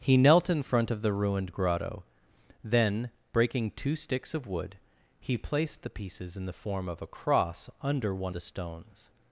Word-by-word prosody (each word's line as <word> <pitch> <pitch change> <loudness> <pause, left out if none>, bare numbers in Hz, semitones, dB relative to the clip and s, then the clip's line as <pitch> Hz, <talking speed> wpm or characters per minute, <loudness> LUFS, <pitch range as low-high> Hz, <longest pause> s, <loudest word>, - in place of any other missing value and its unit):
He 130 -1 +6
knelt 160 +7 +9
in 160 -5 +2
front 120 -3 +2
of 115 -2 -3
the 105 -2 +3
ruined 100 -2 0
grotto. 90 -3 -1 0.6
Then, 115 0 +2 0.2
breaking 115 -1 +2
two 140 +3 -2
sticks 140 -2 -3
of 155 -6 -4
wood, 90 -4 -5 0.4
he 125 - -1
placed 150 +6 -2
the - - -7
pieces 90 -3 -8
in 95 -1 -6
the 90 - -6
form 95 -2 -5
of 85 - -7
a - - -9
cross 85 0 +1
under 135 -8 0
one 95 -1 -4
the 85 -1 -6
stones. 85 -2 -8
105 Hz, 180 wpm, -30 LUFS, 95-130 Hz, 0.6 s, knelt